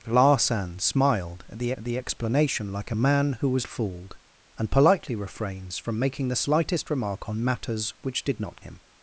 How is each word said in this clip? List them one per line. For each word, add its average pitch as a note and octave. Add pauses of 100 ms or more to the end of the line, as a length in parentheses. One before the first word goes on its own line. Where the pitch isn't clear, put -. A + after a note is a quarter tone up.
Larsan A2+
smiled G2+
at A2+
the A#2+
at A2+
the A#2+
explanation A#2+
like G2+
a A2+
man C#3+
who C#3
was B2+
fooled F#2 (400)
and A2
politely C#3+
refrains F#2+
from A2
making C3+
the B2+
slightest D#3+
remark G#2+
on A2
matters A#2
which -
did C3+
not G2
him. E2 (220)